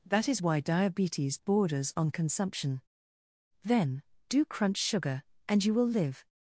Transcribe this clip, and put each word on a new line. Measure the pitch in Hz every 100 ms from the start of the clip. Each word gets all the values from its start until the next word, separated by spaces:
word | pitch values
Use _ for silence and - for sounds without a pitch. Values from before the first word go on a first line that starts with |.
That | - 208 226
is | 226
why | 175 151
diabetes | 143 170 196 180 185 - 139 -
borders | - 202 190 139 139 -
on | 160
consumption. | - 156 - 190 - 139 131 _ _ _ _ _ _ _ _
Then, | 196 240 147 135 _ - _
do | 269
crunch | 302 - 196 202
sugar, | - 202 147 135 _ - -
and | 208
you | 202
will | 214 240
live. | 226 147 135 _ _